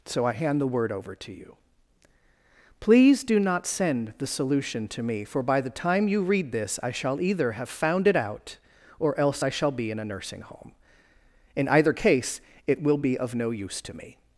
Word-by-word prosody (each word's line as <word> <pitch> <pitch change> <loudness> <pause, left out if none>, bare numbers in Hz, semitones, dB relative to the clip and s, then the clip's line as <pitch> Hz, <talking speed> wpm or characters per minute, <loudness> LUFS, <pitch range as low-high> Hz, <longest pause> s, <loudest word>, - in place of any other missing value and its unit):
So 120 - -2
I 120 - +1
hand 145 -1 -1
the 140 - 0
word 120 -3 -1
over 95 -2 -9
to - - -14
you. - - -18 1.2
Please 255 +4 +7
do 225 -5 +3
not 185 -3 0
send 125 - -1
the 140 - -5
solution 135 -5 -2
to 120 +4 -8
me, 115 -3 -4
for 130 +6 -4
by 135 +1 +2
the 130 - -7
time 180 - 0
you 205 0 +1
read 185 - 0
this 110 -4 -3
I 120 - -4
shall 130 +2 -3
either 180 - 0
have 120 +2 -9
found 180 +5 0
it 200 - +6
out 105 -11 -4 0.4
or 150 -3 0
else 140 -1 +1
I 135 - +1
shall 145 +1 -1
be 120 -3 -5
in 110 - -6
a 110 - -7
nursing 100 -3 -9
home. - - -20 0.9
In 140 -1 0
either 155 +3 +5
case 125 -5 +2 0.3
it 145 +1 +1
will 150 0 +3
be 135 -3 0
of 125 -1 -5
no 115 -1 -2
use 100 -5 -7
to - - -13
me. - - -17
135 Hz, 210 wpm, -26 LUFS, 120-165 Hz, 1.2 s, Please